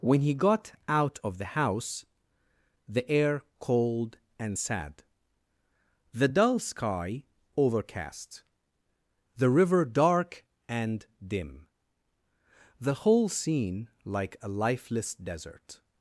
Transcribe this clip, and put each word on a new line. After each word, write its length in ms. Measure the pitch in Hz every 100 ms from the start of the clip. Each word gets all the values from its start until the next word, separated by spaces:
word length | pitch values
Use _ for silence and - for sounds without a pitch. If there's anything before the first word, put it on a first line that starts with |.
When 200 | 120 139
he 120 | 143
got 400 | 139 190 214 - - -
out 320 | 151 143 -
of 140 | 107 92
the 160 | 98
house, 520 | 156 135 101 - - - _ _ _ _ _ _ _ -
the 200 | 107 -
air 360 | 147 147 147 _ _
cold 580 | - 120 120 117 113 - _ -
and 180 | 107 98
sad, 480 | - 104 73 73 _ _ _ _ _ _ _ _ _ _ _
the 140 | 113 135
dull 340 | 139 233 247
sky 640 | - - 113 92 87 127 _ _ _ -
overcast, 880 | 135 113 - - 76 - - - _ _ _ _ _ _ _ _ _ 117
the 140 | 127
river 340 | 139 185 180
dark 600 | 147 110 160 175 175 - _ _ -
and 360 | 117 110 110 - _ 95
dim, 400 | 98 76 69 76 _ _ _ _ _ _ _ _ _ - _
the 220 | 123 139
whole 260 | 214 233 214
scene 600 | - - 151 101 92 117 _
like 320 | - 98 98 -
a 60 | 104
lifeless 680 | 98 110 123 - 117 -
desert. 640 | - 92 85 - - - - _ _